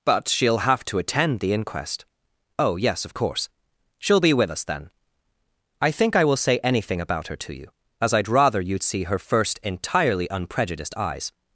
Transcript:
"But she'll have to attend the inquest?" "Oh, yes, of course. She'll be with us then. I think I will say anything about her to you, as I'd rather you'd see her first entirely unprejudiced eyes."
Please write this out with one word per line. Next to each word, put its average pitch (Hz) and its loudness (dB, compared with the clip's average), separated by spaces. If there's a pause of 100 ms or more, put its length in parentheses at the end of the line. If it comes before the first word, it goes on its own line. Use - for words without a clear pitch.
"But 107 2
she'll 117 2
have 127 0
to - -4
attend 127 0
the 98 0
inquest?" 104 -6 (520)
"Oh, 117 0
yes, 98 -2
of - -14
course. - -2 (500)
She'll 202 4
be 165 4
with 117 4
us 76 -8
then. 78 -8 (920)
I 151 2
think 220 0
I 175 6
will 139 4
say 123 2
anything 113 0
about 85 -4
her 76 -8
to - -12
you, 67 -14 (300)
as 113 2
I'd 107 2
rather 117 4
you'd 95 -2
see 95 -4
her 92 -2
first - 0
entirely 98 0
unprejudiced 90 -4
eyes." 85 -6 (240)